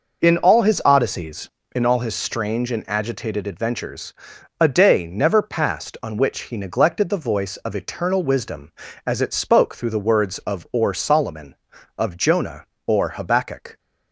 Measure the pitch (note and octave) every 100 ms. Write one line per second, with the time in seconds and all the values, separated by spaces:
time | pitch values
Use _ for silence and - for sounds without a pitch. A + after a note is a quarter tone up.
0 | _ _ E3+ E3+ F3 A3+ G3+ G#3 C3+ C#3
1 | A#2+ - D#2+ D#2 - _ _ B2+ A#2+ B2
2 | A#2+ - - A#2 G#2+ A2+ A#2+ A2+ - G#2+
3 | G#2+ G#2 A2+ G#2 G2 F2 A2+ B2 D#2 C2+
4 | - _ - - - _ D#3+ C3+ G3 A#2
5 | E2+ F#2 D3+ G#3 G#3 - C#3 D2+ - -
6 | A2 G#2+ B2+ - - A2 F#2+ A#2+ D#3+ E3+
7 | F3+ F#3+ B2+ G2+ G2 - A2+ G2 - -
8 | F3+ F#3+ D3 C3+ A2 D2+ D2+ - - -
9 | - A2+ B2+ - - A3+ - - A#2 G#2+
10 | G2+ A2 G2+ - - G2 - A#2+ G#2+ F#2
11 | - D3+ A2 D#2 D2 _ _ - _ -
12 | G#2+ F2 D3 F3+ F#2+ D2 - _ - G#2+
13 | E2+ - F#2 A#2+ - D2 - - _ _
14 | _